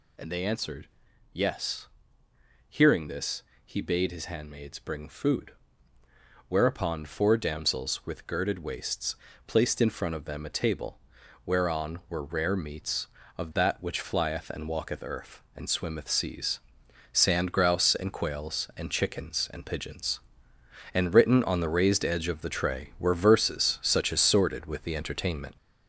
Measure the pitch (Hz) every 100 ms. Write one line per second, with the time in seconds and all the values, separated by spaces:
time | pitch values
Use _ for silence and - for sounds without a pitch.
0 | _ - 80 87 95 113 - 71 - _
1 | _ _ - 85 95 - - - - -
2 | _ _ _ _ _ _ _ - 147 95
3 | 76 71 - - _ _ _ 101 87 90
4 | 90 85 - 82 76 71 71 - - 76
5 | 76 - 139 143 - - _ _ _ _
6 | _ _ - - _ 92 123 135 90 80
7 | 76 - 104 113 85 78 78 65 65 -
8 | - 78 - 85 95 90 73 64 - -
9 | - - - - - 110 120 - 113 -
10 | 87 80 73 73 76 - 117 92 57 -
11 | - - - - - 90 90 78 78 87
12 | - 82 71 80 82 98 73 76 - -
13 | - - - - 82 92 92 - 87 -
14 | - 92 80 80 - - 78 80 - 69
15 | 65 67 - - _ - 76 - 82 78
16 | - - - - - - - - - -
17 | - - - 87 90 - 90 87 - -
18 | 95 - 78 73 76 - - - 80 -
19 | - - 76 - - - - 85 - -
20 | - - - - - - - - - 92
21 | 90 98 - 127 87 90 82 85 95 101
22 | 80 85 85 80 82 - 78 67 73 -
23 | 87 87 101 110 - 80 - - - 90
24 | - - - 101 87 64 80 73 - 78
25 | - - 92 78 69 - _ _